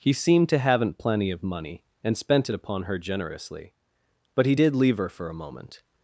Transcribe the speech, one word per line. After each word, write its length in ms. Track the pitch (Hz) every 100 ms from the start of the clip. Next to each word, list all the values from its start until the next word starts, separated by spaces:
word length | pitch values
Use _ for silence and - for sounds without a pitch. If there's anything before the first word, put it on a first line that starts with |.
He 120 | 139
seemed 360 | 131 - 170 165
to 80 | 151
haven't 400 | 131 123 110 -
plenty 320 | 117 107 98
of 140 | 87
money 400 | 95 87 78 80 _ _
and 120 | 110 113
spent 320 | - 143 135
it 60 |
upon 300 | 101 - 98
her 160 | 92 92
generously, 760 | 87 98 82 76 - 78 80 _ _ _ _ _ _
but 100 | -
he 100 | 131
did 220 | 139 156
leave 220 | 135 131 104
her 120 | 95
for 200 | - 85
a 40 |
moment. 480 | 80 76 64 - - _ _